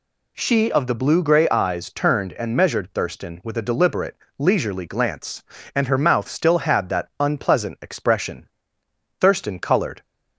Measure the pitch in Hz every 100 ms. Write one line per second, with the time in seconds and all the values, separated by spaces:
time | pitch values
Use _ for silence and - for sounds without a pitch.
0 | _ _ _ - - 226 220 147 127 113
1 | 131 170 151 151 165 113 95 87 - -
2 | 175 117 95 - 117 120 180 117 98 -
3 | 87 - 90 85 113 110 107 120 175 101
4 | 80 _ _ - 147 208 113 92 87 110
5 | 120 73 - - _ - - 139 127 135
6 | 165 123 98 - 160 170 156 117 92 90
7 | - _ 143 147 - 139 101 - - -
8 | 120 110 - 73 - _ _ _ _ _
9 | _ _ 185 190 - 92 - 123 78 -
10 | _ _ _